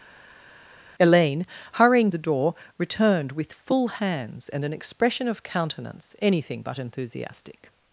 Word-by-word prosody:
Elaine, 170 -2 +6 0.3
hurrying 235 -2 +6
the 170 - -3
door, 155 +1 0 0.2
returned 175 -5 +2
with 155 +1 -7
full 260 -2 0
hands 160 - -5
and 145 0 -5
an 150 - -4
expression 235 +8 -1
of 220 - -6
countenance 165 +1 -6
anything 165 - 0
but 125 - -9
enthusiastic. 120 - -11
170 Hz, 120 wpm, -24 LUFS, 140-205 Hz, 0.3 s, Elaine